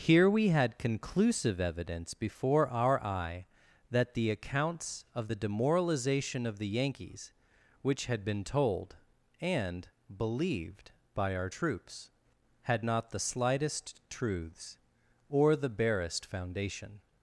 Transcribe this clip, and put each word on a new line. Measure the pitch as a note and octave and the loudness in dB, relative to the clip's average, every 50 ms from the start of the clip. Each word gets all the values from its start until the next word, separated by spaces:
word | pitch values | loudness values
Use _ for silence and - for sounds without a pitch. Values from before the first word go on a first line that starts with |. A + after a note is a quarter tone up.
| - | 6
Here | - D#3+ E3+ F#3 | 8 8 8 8
we | G3 G3+ A3 A3 | 8 6 4 4
had | G3 D#3+ D3+ B2+ A#2 - - | 4 4 4 4 2 0 -2
conclusive | - A#2+ A2 G#2+ - - - F3 G#3+ A#3+ A3+ - - A#2+ F#2+ F2 | -2 -2 -2 -2 -6 -2 2 4 4 4 2 2 0 0 2 2
evidence | F2+ F2 E2 E2+ E2 - E2+ E2+ E2+ - - | 0 -2 -2 -4 -6 -6 -6 -6 -6 -10 -8
before | _ A2+ G#2 - - - C3 C#3+ D3+ D#3 - | _ -6 -6 -4 -4 -2 2 2 2 2 2
our | B2+ A#2 A#2+ B2+ C#3 B2 - | 0 0 2 2 2 2 0
eye | G#2 F#2+ F#2 F2 E2 E2+ F2+ F2+ _ _ _ _ _ _ _ _ _ | -4 -4 -4 -4 -6 -6 -10 -14 _ _ _ _ _ _ _ _ _
that | A#2 B2 B2 - - | 0 0 0 2 0
the | A#2 A2+ A2 | 0 0 0
accounts | G#2+ - - - C3+ C#3 D3+ E3 E3+ D#3+ - - - - - _ _ | 0 -2 -4 -4 -2 -2 -2 -2 -4 -6 -10 -10 -10 -12 -14 _ _
of | B2 A2+ | -8 -4
the | G#2+ A2+ | -4 -4
demoralization | G2+ A2+ G2+ G#2 G#2+ A#2+ C#3+ E3 F3+ F3+ E3+ D#3+ C3+ A#2 C3+ C#3 C#3 C3 - - B2+ A#2+ | -2 -2 -2 0 0 2 2 2 2 2 2 0 0 0 0 0 0 -2 -4 -4 -4 -4
of | A#2 G#2 | -4 -4
the | G2+ G#2+ G2+ | -4 -4 -2
Yankees, | G2+ A#2+ C3 C#3 B2 - F#2 D2+ - - - - _ _ _ _ _ _ _ _ _ _ | 0 0 0 -2 -2 -6 -12 -14 -12 -16 -16 -18 _ _ _ _ _ _ _ _ _ _
which | - C3 C#3 - - | -2 -2 0 0 -2
had | - B2 G#2+ G2 | -2 -2 -2 0
been | G#2+ G#2 G2+ G2 | -2 -2 -2 -4
told | - - C#3+ C#3+ A2+ F#2 F2 F#2 - - - _ _ _ _ _ _ _ _ | -2 0 2 2 2 2 -2 -4 -10 -16 -20 _ _ _ _ _ _ _ _
and. | - F3+ F#3 C#3 G2+ F2+ F2 F2+ F2 - _ _ _ - G2+ | -4 -2 0 0 0 -2 -4 -6 -10 -12 _ _ _ -20 -6
believed | F#2 A#2 A2 A#2 B2+ E3+ F#3+ C#3+ F#2 E2 - - - - - - _ _ _ _ | -4 -2 -2 0 0 0 0 0 -2 -4 -8 -12 -16 -20 -20 -20 _ _ _ _
by | - G2 F#2+ F#2+ | -2 0 0 0
our | F2+ F#2 | 0 -2
troops, | F#2+ - - F3 E3 A2 E2+ _ - - - - - _ _ _ _ _ _ _ _ _ _ _ | -4 -4 -2 -2 -2 -2 -4 _ -14 -16 -16 -16 -18 _ _ _ _ _ _ _ _ _ _ _
had | - A#2+ A2 | -2 0 0
not | A2 A#2 A2+ A2+ - - | 0 0 0 0 -2 -4
the | - G2+ | -6 -6
slightest | - - - B2+ A#2+ B2 C3+ C#3 D3+ D3+ - - - - - - _ _ | -6 -4 -2 0 2 2 2 2 0 -4 -4 -8 -10 -12 -20 -20 _ _
truths | - - B2+ A2+ G2 F2 E2 E2+ E2+ - - - - _ _ _ _ _ _ _ _ _ _ _ | -6 -4 -2 0 0 -2 -4 -8 -12 -14 -16 -18 -18 _ _ _ _ _ _ _ _ _ _ _
or | C#3+ C#3+ D3 D3+ D#3 | 2 4 6 6 6
the | C#3+ C#3 C3 | 4 0 -4
barest | G#2+ G2+ A2+ A2+ A2 F#2+ F2 E2 - - - | 0 2 2 2 4 2 0 -2 -4 -6 -8
foundation. | - - F#2+ F2+ F2+ F2 G2 G2+ G2 - - G#2 G2+ G#2 G#2 _ _ _ _ | -6 -6 -6 -6 -4 -2 -2 -2 -2 -4 -8 -12 -14 -16 -18 _ _ _ _